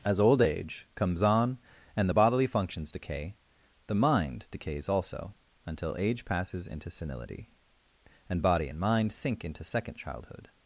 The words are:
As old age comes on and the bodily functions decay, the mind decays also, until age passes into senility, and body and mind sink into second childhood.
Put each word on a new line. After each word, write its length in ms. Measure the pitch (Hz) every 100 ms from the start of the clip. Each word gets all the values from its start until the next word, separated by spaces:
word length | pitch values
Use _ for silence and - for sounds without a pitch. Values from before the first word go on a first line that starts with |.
As 160 | 104 98
old 220 | 107 135
age 460 | 80 82 82 - -
comes 260 | - 95 85
on 380 | 104 110 120 127 - - -
and 140 | - 95
the 40 |
bodily 360 | 90 110 127 131
functions 440 | 110 92 - 78
decay, 440 | - - 71 78 - _ _ _ _ -
the 80 |
mind 520 | 104 139 131 73 101 -
decays 360 | - - 73 71
also, 460 | 95 - - - - _ _
until 320 | - 80 82 -
age 260 | 101 120
passes 440 | - 90 92 92 90
into 220 | 76 87
senility, 600 | - 78 64 52 50 - _ _ _ _ _ _ _ -
and 120 | 90
body 280 | 92 85 71
and 120 | 78
mind 340 | 98 113 110
sink 300 | - 143 113
into 220 | 80 76
second 300 | 92 - -
childhood. 540 | - - 60 - - - _